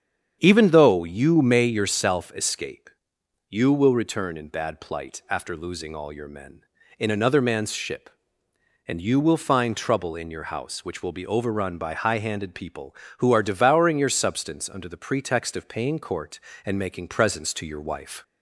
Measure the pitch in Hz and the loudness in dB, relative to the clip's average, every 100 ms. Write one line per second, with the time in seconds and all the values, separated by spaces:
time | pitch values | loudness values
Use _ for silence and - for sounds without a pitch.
0 | _ _ _ _ 170 214 208 160 143 92 | _ _ _ _ 8 8 8 8 8 6
1 | 85 92 143 165 123 123 120 107 101 - | -2 0 4 4 6 4 2 0 -2 0
2 | 101 90 - - - - 71 - _ _ | 0 -2 -6 -6 -6 -4 -10 -12 _ _
3 | _ _ _ _ _ 101 131 143 139 120 | _ _ _ _ _ 0 2 6 4 4
4 | 101 110 92 80 76 82 78 78 - 73 | 0 -4 -4 -6 -8 -6 -6 -8 -8 -8
5 | 67 - - 95 - 82 87 87 78 78 | -8 -14 -8 -8 -6 -10 -8 -8 -10 -10
6 | 73 73 73 71 69 67 _ _ _ _ | -12 -12 -14 -16 -18 -20 _ _ _ _
7 | 110 104 120 143 120 110 104 - - - | -2 0 2 4 2 0 -4 -6 -8 -10
8 | _ _ _ _ _ _ _ _ - 85 | _ _ _ _ _ _ _ _ -10 -6
9 | 95 135 156 160 - 131 120 107 - 110 | 0 2 2 2 2 2 2 -2 0 0
10 | 87 82 82 80 78 78 64 - 90 - | 0 -8 -10 -10 -8 -10 -10 -10 -10 -8
11 | 92 82 90 110 120 107 95 85 82 80 | -8 -8 -4 -2 -2 -2 -4 -6 -8 -4
12 | 113 113 107 104 95 - 90 - 69 - | -2 -2 -4 -6 -8 -10 -12 -12 -16 -18
13 | - - 123 113 104 92 123 160 170 147 | -20 0 4 4 2 4 4 6 2 2
14 | 135 - 101 - - 73 - 95 87 85 | 0 0 -2 -4 -10 -10 -10 -10 -12 -14
15 | - 135 - 120 - 92 - 107 123 160 | -6 -6 -2 -2 -2 -10 -8 -6 -4 -4
16 | - 87 76 - - - - 98 92 - | -6 -8 -8 -16 -20 -12 -4 -4 -4 -8
17 | 87 - 110 80 76 - 80 76 76 71 | -8 2 2 2 -8 -8 -8 -8 -8 -8
18 | 69 - _ _ | -10 -16 _ _